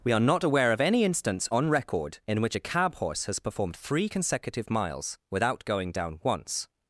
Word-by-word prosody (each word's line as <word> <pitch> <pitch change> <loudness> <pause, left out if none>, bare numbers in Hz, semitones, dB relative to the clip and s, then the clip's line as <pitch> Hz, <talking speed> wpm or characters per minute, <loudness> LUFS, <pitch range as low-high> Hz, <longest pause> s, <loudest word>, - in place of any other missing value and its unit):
We 120 - +2
are 110 - +5
not 150 +11 +4
aware 140 -7 +5
of 110 - +2
any 230 +4 +5
instance 165 - +1
on 120 +7 +2
record 140 - -1
in 110 0 0
which 115 0 0
a - - -1
cab 175 -1 +1
horse - - -3
has - - -2
performed 85 - -4
three 155 - -1
consecutive 130 - -2
miles 105 -7 -2
without - - 0
going 95 -4 -2
down 85 -3 -5
once. - - -2
120 Hz, 200 wpm, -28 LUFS, 100-165 Hz, -, are